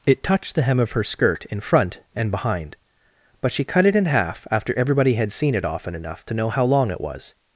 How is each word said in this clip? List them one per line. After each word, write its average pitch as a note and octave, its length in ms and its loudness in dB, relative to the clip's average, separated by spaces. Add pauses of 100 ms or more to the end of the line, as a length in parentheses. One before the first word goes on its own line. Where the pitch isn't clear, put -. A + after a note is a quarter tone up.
It E3 200 4
touched - 320 -2
the D3+ 80 2
hem B2+ 160 2
of A#2+ 140 0
her A2 100 0
skirt - 420 -2
in G#2 140 -6
front G#2 400 0 (160)
and A2 160 -2
behind; F#2+ 440 -4 (640)
but B2+ 120 0
she - 120 -4
cut F3+ 220 2
it G3 100 4
in G3+ 100 2
half A#2 440 -2
after A2+ 240 0
everybody C3+ 400 2
had G#2+ 180 0
seen D3 220 0
it F#2 120 -2
often D#2+ 280 -4
enough E2 320 -10
to - 80 -6
know A2 160 -2
how B2+ 160 0
long C3 240 2
it F2+ 120 -6
was. C#2 340 -8 (200)